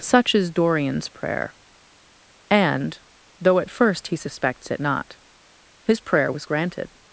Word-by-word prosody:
Such 250 -2 +5
is 195 -5 +3
Dorian's 160 - 0
prayer; - - -5 0.9
and, 185 - +3 0.4
though 185 0 +5
at - - -5
first 220 -8 +2
he 175 - -3
suspects 135 -4 -4
it - - -3
not, 145 0 -2 0.7
his 225 0 +2
prayer 145 - +2
was 150 +3 -6
granted. 160 +4 -3
170 Hz, 135 wpm, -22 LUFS, 145-195 Hz, 0.9 s, Such